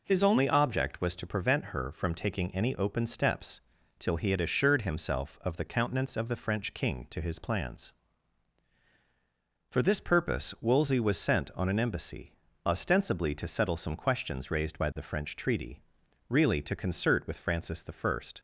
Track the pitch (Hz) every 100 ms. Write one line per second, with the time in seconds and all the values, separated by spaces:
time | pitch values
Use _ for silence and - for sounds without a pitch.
0 | - 190 196 117 135 147 147 92 67 -
1 | 87 - 87 101 101 147 - 71 65 -
2 | 90 82 104 - 90 95 117 - 101 -
3 | 117 - 135 - - - _ _ _ _
4 | - 82 101 95 82 - 139 139 98 76
5 | - 67 69 - 92 - - - 120 127
6 | 131 - 113 117 - 107 104 - 123 67
7 | 69 - 85 82 - 107 64 57 - _
8 | _ _ _ _ _ _ _ _ _ _
9 | _ _ _ _ _ _ _ 131 143 208
10 | - 175 - 62 - - 110 135 147 131
11 | 107 95 - 113 67 - 92 101 120 90
12 | - - - _ _ _ - 85 - 185
13 | - 85 80 71 87 - 98 82 - 78
14 | - 123 - 67 65 80 78 - 76 76
15 | - 76 73 - - 107 62 65 _ _
16 | _ _ _ 127 147 76 - 104 95 87
17 | 165 110 - 82 - 85 - 82 - -
18 | 110 62 - -